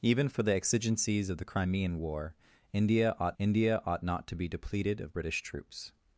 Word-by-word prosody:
Even 125 +4 +4
for 125 - -1
the 105 -3 +3
exigencies 110 0 +2
of 90 - -3
the - - -8
Crimean 95 -3 -1
War 80 0 -6 0.4
India 110 +2 +4
ought 90 0 -1
India 110 +2 +3
ought 85 0 -2
not 90 0 -3
to - - -8
be 90 0 -4
depleted 100 +5 -3
of 75 - -10
British 80 -2 -3
troops. 70 - -11
100 Hz, 185 wpm, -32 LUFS, 85-110 Hz, 0.4 s, Even